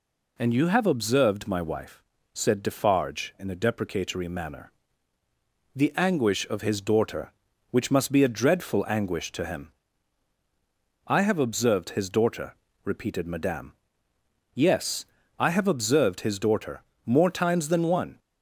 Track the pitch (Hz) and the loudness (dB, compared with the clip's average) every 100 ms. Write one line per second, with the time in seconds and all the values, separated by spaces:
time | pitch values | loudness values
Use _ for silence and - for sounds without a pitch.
0 | _ _ _ _ 120 117 170 220 214 127 | _ _ _ _ 0 2 4 4 4 0
1 | 104 135 120 101 101 90 82 71 65 - | 2 4 4 2 -2 -2 -2 -6 -8 -20
2 | _ _ _ - - 101 104 - 107 90 | _ _ _ -2 0 0 -2 0 2 2
3 | 73 73 - _ 98 90 113 - 104 101 | 0 -8 -12 _ -10 -2 -2 -2 -6 -4
4 | 90 92 87 87 78 65 - _ _ _ | -4 -6 -6 -6 -8 -12 -18 _ _ _
5 | _ _ _ _ _ _ _ 135 147 156 | _ _ _ _ _ _ _ -2 0 2
6 | 185 175 110 95 - 107 110 104 98 107 | 0 2 2 0 -4 -4 -2 -4 0 0
7 | 101 78 - _ _ _ _ 127 - 139 | 0 -6 -10 _ _ _ _ -2 2 0
8 | - 139 135 110 127 180 - 104 98 107 | 2 2 2 2 2 2 0 -2 0 -2
9 | 98 82 - - 82 78 71 _ _ _ | -2 -4 -6 -8 -8 -8 -12 _ _ _
10 | _ _ _ _ _ _ _ _ _ _ | _ _ _ _ _ _ _ _ _ _
11 | - 147 202 180 123 107 120 98 85 - | 0 2 2 2 0 2 2 2 0 -6
12 | 95 110 113 - 67 _ _ _ - 90 | -2 2 2 -2 -12 _ _ _ -8 -4
13 | 107 90 85 85 95 78 64 _ _ _ | -4 -6 -6 -4 -4 -6 -12 _ _ _
14 | _ _ _ _ _ - 165 139 - - | _ _ _ _ _ 0 2 2 -2 -10
15 | - _ _ - 139 180 196 143 107 151 | -12 _ _ -2 0 2 0 -2 2 2
16 | 113 90 113 101 110 107 - 69 _ _ | 2 0 -6 -2 0 0 -2 -14 _ _
17 | - 131 180 - 175 175 151 170 165 175 | 0 4 2 0 0 0 0 0 0 -2
18 | 82 - _ _ | -4 -12 _ _